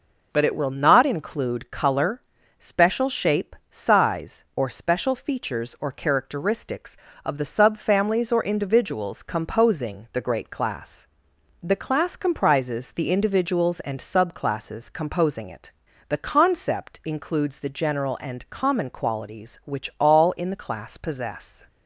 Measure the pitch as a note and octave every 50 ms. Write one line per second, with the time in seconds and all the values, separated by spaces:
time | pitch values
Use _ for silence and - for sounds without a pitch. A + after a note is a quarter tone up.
0 | _ _ _ _ _ _ _ D3 D3 C#3 - D3+ D3 C3+ C3+ C#3 C#3 D3+ F3 A3+
1 | C4 C#4+ G#3+ D#3+ - - - D3+ C3 B2 A#2+ A#2+ - _ - - - C#3+ C3+ C3+
2 | D3 F#3 A#3+ B3+ _ _ _ _ _ _ _ _ - - - - E3+ F#3 - -
3 | C4 C4+ - - - E3+ D3 E3+ - _ - - _ _ - - - - G#3+ G3
4 | D3+ A2+ F#2+ E2+ D2 - - - _ _ _ - C3+ B2+ - - - - E3+ F#3
5 | - C4 C4 - - - C4+ B3 - - B2+ A#2 A#2 A#2 - _ D#3 C#3 - -
6 | - D#3 C#3 C3+ - _ - C#3+ D3+ G3 A3+ - - - G#2 G#2 _ - - -
7 | - - - - _ - D3 C#3+ D3 - - - G#3 A3 G#3+ G#3+ - - G#3 G3
8 | G3+ G#3+ A3 A#3 A#3+ - A#3+ A#3 - F#3+ G#3 G#3 G3+ F#3 G#3 A#3+ A3+ - C#3 A2
9 | G#2 G2+ G#2+ - - - - E3 E3 - - A3+ A#3 A#3 F#3+ C#3+ B2+ G#2+ G2 F#2+
10 | A2+ - - B2+ A#2+ - A#2 A2 - _ - - B2+ A2 G2 C#2+ - - - -
11 | - _ _ _ _ _ _ _ _ _ _ _ - E3+ G3 - - - C4 C#4+
12 | E4+ F4+ - - - F4+ E4 - - E3+ D3 C3+ B2+ B2+ A#2+ A#2+ B2+ - _ -
13 | D#3 B2 F3+ G3 G#3 G#3 G3 F#3+ F3 - F#3 F3 E3+ F3 F3 - - C#3+ C3+ C3+
14 | - - - F#3 F#3 E3+ - - - A#2+ G#2+ A2 - - G2+ A2+ - - _ -
15 | D3+ D3+ - F3 E3+ D3+ - - G#2+ F#2 E2+ - - - _ _ _ _ _ _
16 | _ _ D3 - - - - C#4+ E4 F#4 F4+ - - D#3 A#2 G2 - - - -
17 | _ D#3+ D3+ D3 - - D#3+ D3+ D3 C#3+ - - - C#3 C#3 - E3 D3+ D3 C#3+
18 | C#3 C3+ B2 - - C#3 B2 B2 - _ - - - C#4 C#4+ A#3 C#3+ B2+ - -
19 | - A#2+ A2+ A2 A2 G#2 A2 A2 G#2 - - - _ C#3+ C#3 C3+ - - _ _
20 | C#3+ D3+ D#3 D#3 D#3+ F3+ - - F3 F#3 G3 - - - A#2 G#2 G#2+ - - -
21 | - E3 D3 B2+ B2 A2 F#2+ - - - - - - _ _ _ _